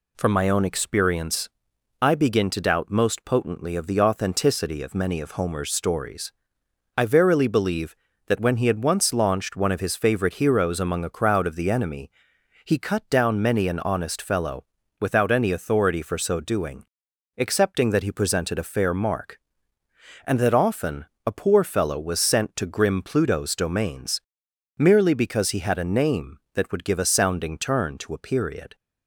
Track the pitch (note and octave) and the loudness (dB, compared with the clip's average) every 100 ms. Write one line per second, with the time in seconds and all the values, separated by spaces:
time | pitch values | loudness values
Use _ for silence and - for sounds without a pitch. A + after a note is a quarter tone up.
0 | _ - A#2 G2+ F#2+ G2 F#2+ - - G#2+ | _ -2 0 2 2 2 0 -4 -2 2
1 | F#2 E2+ D#2+ - - _ _ _ _ _ | 2 0 -4 -6 -8 _ _ _ _ _
2 | C3+ D#3+ C#3+ A2 G2 G2 F#2 E2+ - G#2 | 0 2 2 2 0 0 0 0 0 0
3 | A#2 - - B2+ - F2 E2+ E2+ E2 G2 | 0 -2 -2 -2 -2 -8 -6 -6 -2 2
4 | G#2+ A2 G2 F2+ C#3+ - D2+ D2+ C2+ F#2+ | 2 2 -2 2 0 0 -4 -6 -6 -4
5 | F#2 E2+ D2+ - F2+ D#2 D2 - F#2+ E2 | -2 -4 -6 -6 -4 -4 -6 -4 -2 -2
6 | C2 - - _ _ _ _ _ _ - | -6 -12 -14 _ _ _ _ _ _ -4
7 | A#2 D3 F#3 D#3+ B2+ G#2+ F#2+ E2+ D#2+ _ | 4 4 6 4 2 2 0 -2 -6 _
8 | _ _ _ G2+ A#2+ A#2+ A#2+ G#2+ C3 F#3+ | _ _ _ 0 2 2 2 2 0 2
9 | - A#2+ G#2 F#2+ - F#2+ G2 F#2 F#2 - | 0 2 2 2 -4 -2 0 0 -2 0
10 | A2+ G#2+ F#2 - C#3+ A#2+ F2 F2 F2+ F2 | 0 2 -2 2 2 4 2 0 -2 -2
11 | E2+ - A2 G2+ F2 D#2+ F2 A#2+ F#2 C#2+ | -4 0 2 2 0 -2 -2 0 -2 -6
12 | C#2 _ _ _ _ _ - D#3 - G#3+ | -14 _ _ _ _ _ -2 -2 0 -6
13 | _ C3 A#2 G#2+ A2+ A#2 F#2 F2 F#2+ F#2+ | _ 2 2 2 2 2 0 -2 -2 -2
14 | D#2+ - - F#2+ D#2+ C2 _ _ _ _ | -2 -8 -4 -2 -2 -8 _ _ _ _
15 | G2 A2 G2+ B2 A2 F2 - G#2+ G2 E2+ | 0 0 2 2 2 -2 0 2 2 0
16 | D#2+ E2+ - E2+ D#2 A2+ D#2 C2 - _ | -6 -6 -2 -4 -2 -4 -4 -10 -20 _
17 | _ _ _ - B2+ - G3 - A#2+ G2+ | _ _ _ -8 -4 0 0 2 0 0
18 | G2 - G2 F#2+ E2+ F2 - G#2 F#2 F2+ | -2 -2 -2 0 -2 -6 -4 -2 0 0
19 | G#2+ F2 - - _ _ _ _ _ _ | -2 -4 -10 -20 _ _ _ _ _ _
20 | - - - B2+ A#2+ A#2+ G3+ - F2 D2 | -20 -16 -4 2 4 4 2 -2 -6 -6
21 | D2+ _ - - G3 G3+ F#3 G2+ D#2 C#2+ | -12 _ -8 -2 4 4 4 0 0 -2
22 | D#2 E2+ - A#2+ G#2+ - F2+ F#2+ G#2 G2 | -4 -2 2 0 0 -6 -6 2 2 2
23 | - D3 D#3 D#2+ C#2+ - E2+ F#2 G#2 C2 | 0 0 2 0 -2 -4 -2 -2 -4 -6
24 | B1+ - _ _ _ _ _ - D#3 G#3 | -8 -8 _ _ _ _ _ 2 6 6
25 | F#3 B2+ A#2 A2+ G2 G2 F2+ F2+ F2 G#2 | 4 2 0 0 0 -2 -2 -2 0 0
26 | D3+ G#2+ C2+ - _ - - F2+ - F2+ | 0 -2 -6 -18 _ -4 -4 -4 -2 -2
27 | F2+ - F#2+ F#2 D#2+ D#2 - C3 E2+ C#2 | 2 2 2 0 -4 -6 -2 -2 -2 -8
28 | - D#2 - C3 F2 - - - _ _ | -10 -12 -4 -4 -4 -8 -16 -20 _ _